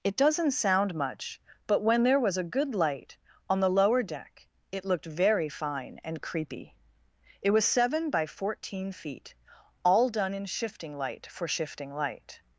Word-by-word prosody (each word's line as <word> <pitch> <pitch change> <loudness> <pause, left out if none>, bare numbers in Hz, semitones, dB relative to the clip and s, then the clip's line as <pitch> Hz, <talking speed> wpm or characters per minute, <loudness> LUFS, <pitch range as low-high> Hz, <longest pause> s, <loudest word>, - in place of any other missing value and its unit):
It 195 0 -1
doesn't 300 +2 +4
sound 195 -5 +3
much, 135 -4 -5 0.3
but 205 - +3
when 230 +2 +4
there 265 +2 +5
was 195 -5 +1
a 180 - 0
good 265 - -1
light 155 - -1 0.3
on 190 0 +3
the 190 -1 +4
lower 200 +7 +5
deck 200 - -10 0.2
it 195 0 -6
looked 185 -3 0
very 170 0 +2
fine 145 -2 -6
and 160 0 -6
creepy. 155 -3 -7 0.6
It 200 - +3
was 215 0 +5
seven 300 +6 +3
by 160 - +1
fourteen 195 +1 -5
feet, 145 -8 -11 0.5
all 200 +8 +6
done 200 -4 -1
in 195 0 -5
shifting 185 -8 -5
light 135 -1 -5
for 170 -3 -6
shifting 145 -3 -4
light." 145 -1 -5
195 Hz, 165 wpm, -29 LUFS, 160-220 Hz, 0.6 s, all